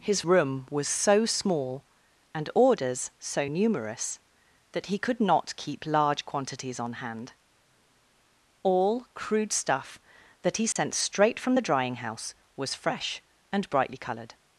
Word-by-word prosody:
His 205 -5 +1
room 145 -7 +3
was 145 -1 -2
so 210 +2 +5
small 140 - 0 0.5
and 155 0 -5
orders 160 - +4
so 140 - -2
numerous 150 - -1 0.5
that - - -5
he 200 +2 -2
could 250 +3 -1
not 195 -8 +3
keep 150 +1 -8
large 150 -1 +2
quantities 130 -3 -6
on 120 0 -5
hand. 115 0 -9 1.3
All 195 +6 +2
crude 215 0 -1
stuff - - 0 0.4
that 180 -1 +1
he 225 +1 0
sent - - 0
straight 205 +3 +3
from 255 0 +1
the 260 - +5
drying 130 - +1
house 115 -3 -7 0.2
was - - -3
fresh - - -3 0.3
and 200 -1 -1
brightly 130 -1 +1
coloured. 115 -3 -9
150 Hz, 140 wpm, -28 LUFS, 130-205 Hz, 1.3 s, so